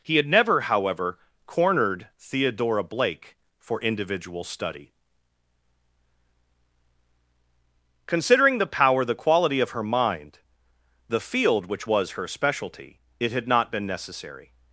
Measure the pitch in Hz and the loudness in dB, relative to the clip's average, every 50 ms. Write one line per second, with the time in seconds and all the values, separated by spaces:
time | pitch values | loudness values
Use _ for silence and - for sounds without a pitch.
0 | _ - 160 151 147 143 165 214 240 233 190 139 120 117 113 104 98 95 92 85 | _ 2 2 2 4 6 4 4 6 4 2 0 2 2 0 2 2 0 -2 -2
1 | 90 90 90 _ _ _ _ _ _ - - 170 170 190 190 151 113 101 95 90 | -4 -4 -4 _ _ _ _ _ _ -6 -2 0 2 2 4 2 2 0 0 -4
2 | - - _ _ - - - 135 135 135 120 101 120 117 110 104 92 82 110 117 | -8 -20 _ _ -14 -8 -4 -2 -2 -2 -2 -2 -2 0 0 -2 -2 -4 -4 -2
3 | 127 98 80 - - - _ _ _ _ _ _ _ - 117 - 120 113 113 104 | -2 -2 -2 -6 -16 -20 _ _ _ _ _ _ _ -8 -6 -4 -2 -4 -2 -4
4 | 101 90 98 90 85 90 87 87 82 - - - 98 85 76 71 71 _ _ _ | -4 -6 -6 -8 -6 -10 -12 -12 -10 -12 -10 -8 -8 -8 -8 -10 -18 _ _ _
5 | _ _ _ _ _ _ _ _ _ _ _ _ _ _ _ _ _ _ _ _ | _ _ _ _ _ _ _ _ _ _ _ _ _ _ _ _ _ _ _ _
6 | _ _ _ _ _ _ _ _ _ _ _ _ _ _ _ _ _ _ _ _ | _ _ _ _ _ _ _ _ _ _ _ _ _ _ _ _ _ _ _ _
7 | _ _ _ _ _ _ _ _ _ _ _ _ _ _ _ _ _ _ _ _ | _ _ _ _ _ _ _ _ _ _ _ _ _ _ _ _ _ _ _ _
8 | _ - 170 170 - - 240 262 277 269 262 226 196 - - - 143 131 131 131 | _ -4 -2 -2 4 4 4 6 6 4 4 2 -2 -4 2 4 4 4 4 4
9 | 127 117 117 - - 156 160 170 180 151 139 135 120 107 - 120 107 107 117 127 | 2 0 -2 -2 2 4 4 4 4 2 2 0 0 -2 -2 -6 -4 0 0 2
10 | 123 110 90 78 73 76 - _ _ _ _ _ _ _ _ _ _ _ _ _ | 2 2 0 -4 -10 -18 -20 _ _ _ _ _ _ _ _ _ _ _ _ _
11 | _ - 113 113 - - - 254 254 175 120 104 90 90 101 95 - 113 107 104 | _ -4 -4 -4 -4 -4 -4 0 2 2 2 2 -2 -4 -8 -8 -2 0 0 0
12 | 92 85 - - 92 85 - - - 143 139 - 107 90 - - 69 67 - _ | 0 -2 -6 -8 -8 -8 -4 -2 -2 -2 -2 -4 -10 -10 -12 -14 -20 -20 -20 _
13 | _ _ _ _ 120 117 113 127 113 123 123 117 113 - - 104 101 98 92 87 | _ _ _ _ -4 -2 -2 -4 0 2 2 2 2 0 -4 -6 -4 -4 -6 -8
14 | - - 90 - - 76 71 67 69 _ _ _ _ _ | -8 -12 -14 -14 -14 -14 -16 -16 -18 _ _ _ _ _